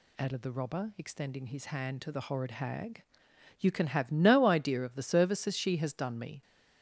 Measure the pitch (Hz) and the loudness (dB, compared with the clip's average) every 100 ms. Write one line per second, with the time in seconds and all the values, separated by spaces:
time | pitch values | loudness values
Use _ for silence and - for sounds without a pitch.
0 | _ - 139 127 131 123 127 165 220 202 | _ -4 -4 -2 -6 -6 -4 -4 -6 -10
1 | 156 - 139 135 127 135 - 143 131 135 | -12 -8 -8 -6 -8 -8 -6 -6 -4 -4
2 | - 143 - 135 127 110 127 131 233 226 | -6 -6 -4 -4 -4 -4 -4 -4 -8 -12
3 | _ _ _ _ - _ 190 - 160 147 | _ _ _ _ -20 _ 0 2 0 0
4 | 127 151 190 269 240 165 143 127 127 135 | 0 6 8 8 6 4 2 -2 -2 -6
5 | - 175 180 202 - 185 196 175 156 - | 2 4 4 0 -4 -2 0 0 -2 -2
6 | 127 117 120 139 _ _ _ _ | -4 -4 -8 -12 _ _ _ _